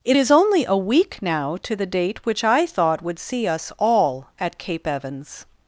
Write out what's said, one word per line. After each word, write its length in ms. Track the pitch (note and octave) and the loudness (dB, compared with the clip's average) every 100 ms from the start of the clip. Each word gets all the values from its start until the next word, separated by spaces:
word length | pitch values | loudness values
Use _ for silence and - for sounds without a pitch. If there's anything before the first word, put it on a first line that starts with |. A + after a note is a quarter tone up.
It 140 | - | 2
is 160 | C4+ B3+ | 2 6
only 340 | D4 G#4 F#4+ | 6 6 2
a 120 | - G3 | 2 0
week 400 | F#3 C#4 G4 - | 2 2 2 -4
now 360 | F#3 D#3 C#3+ F3 | -4 -2 -2 -6
to 120 | - | -6
the 100 | G#3 | -6
date 400 | F#3+ F#3 F3 - | -2 -2 -2 -2
which 200 | - G#3+ | -4 -2
I 200 | A3 B3+ | 0 2
thought 360 | E4+ - E3 D#3+ | 0 2 0 0
would 180 | E3+ E3+ | -4 -8
see 300 | - B3 G#3 | -6 -4 -2
us 240 | D#3+ - - | -4 -6 -2
all 520 | A3 A3+ D#3 C3 - _ | 2 4 2 -2 -14 _
at 180 | F3 - | -8 -8
Cape 300 | - E3 D#3+ | -8 -6 -4
Evans. 580 | C#3 C3+ C#3 D3 - - _ | -6 -6 -10 -14 -20 -20 _